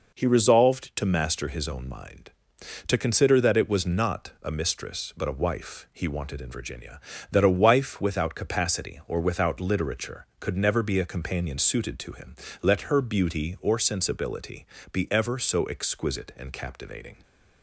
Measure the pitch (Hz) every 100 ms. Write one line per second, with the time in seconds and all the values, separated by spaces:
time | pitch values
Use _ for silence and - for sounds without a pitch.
0 | _ - 131 120 110 117 127 131 - -
1 | 95 87 76 - 69 71 71 65 64 53
2 | 50 50 - _ _ _ - - - 123
3 | 123 113 139 131 117 110 107 98 90 87
4 | 110 - - _ - 78 78 - - -
5 | - - 73 67 87 65 - - - -
6 | 82 71 71 69 64 62 - 60 57 -
7 | - - - 101 95 90 110 127 135 -
8 | 101 92 82 - 82 - 87 - - 80
9 | - 85 85 87 87 - 92 101 73 65
10 | - - - _ - 92 104 110 107 95
11 | 87 90 - 92 85 69 - 123 - -
12 | - - - - - - 92 101 - 143
13 | 120 107 87 76 78 95 98 113 - 98
14 | - 69 65 52 - 50 - - - 92
15 | 92 107 110 127 - 90 - 69 - -
16 | 76 65 - - 67 - 65 - 50 53
17 | - - _ _ _ _